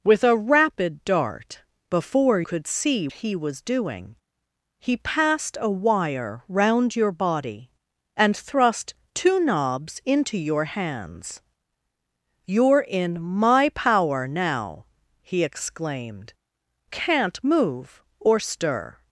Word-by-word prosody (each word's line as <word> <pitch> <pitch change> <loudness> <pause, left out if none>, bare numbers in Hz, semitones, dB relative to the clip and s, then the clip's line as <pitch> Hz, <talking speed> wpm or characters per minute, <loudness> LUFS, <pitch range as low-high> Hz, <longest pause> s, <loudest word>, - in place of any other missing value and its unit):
With 215 +3 +5
a 240 -1 +7
rapid 220 - +2
dart, 180 -6 -2 0.3
before 230 +5 +2
could 165 -2 -6
see 255 - 0
he 215 +4 -6
was 150 -6 -6
doing, 145 - -5 0.6
he 250 -1 -2
passed 310 +5 0
a 225 - -1
wire 160 - -1
round 225 +5 +2
your 215 -2 +2
body 145 - -4 0.4
and 210 -1 +4
thrust 250 -5 +1 0.2
two 370 +1 +3
knobs 150 - -1
into 270 -5 +1
your 155 -1 -1
hands. 130 - -8 1.0
'You're 260 +9 +5
in 175 -5 -3
my 225 - +4
power 170 - +1
now!' 145 - -4 0.4
he 180 -2 -2
exclaimed. 130 - -7 0.5
'Can't 260 - -1
move 255 - 0 0.2
or 220 0 +4
stir!' 160 - -4
185 Hz, 110 wpm, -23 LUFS, 150-240 Hz, 1.0 s, a